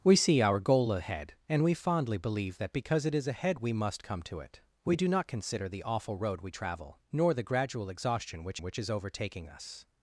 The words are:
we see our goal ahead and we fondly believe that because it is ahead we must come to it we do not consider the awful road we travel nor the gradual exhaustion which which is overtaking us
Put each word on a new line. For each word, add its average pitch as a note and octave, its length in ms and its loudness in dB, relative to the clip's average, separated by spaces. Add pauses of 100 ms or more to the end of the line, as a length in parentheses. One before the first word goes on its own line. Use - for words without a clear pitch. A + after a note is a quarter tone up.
we F#3+ 120 10
see D#3+ 260 6
our G2+ 180 6
goal B2 340 4
ahead E2+ 420 -4 (120)
and D3+ 160 2
we E3+ 120 4
fondly D3 420 0
believe G2+ 400 -2
that G2 160 -6
because D3 320 0
it D3+ 80 0
is C#3+ 140 0
ahead C#3+ 320 -2
we A#2 120 -2
must A2 300 -2
come F2+ 220 -6
to E2+ 160 -10
it - 220 -14 (220)
we F3 120 2
do F3+ 120 0
not F3+ 200 0
consider G2 420 -4
the F#2+ 140 -8
awful A2+ 320 -2
road F#2+ 260 -2
we F#2+ 80 -8
travel E2+ 480 -8 (140)
nor E3 240 2
the B2 80 -4
gradual B2+ 440 -2
exhaustion F#2+ 560 -4
which F#2 180 -8
which F2+ 180 -6
is A2 120 -4
overtaking G2 580 -6
us - 380 -16 (160)